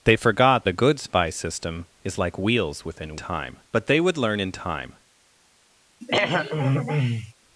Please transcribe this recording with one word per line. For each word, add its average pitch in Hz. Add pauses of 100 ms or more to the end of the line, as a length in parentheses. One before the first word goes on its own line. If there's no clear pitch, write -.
They 110
forgot 123
a 92
good 135
spy 87
system 85 (180)
is 95
like 87
wheels 98
within 78
time. 71 (120)
But 113
they 151
would 175
learn 107
in 95
time. 71 (2500)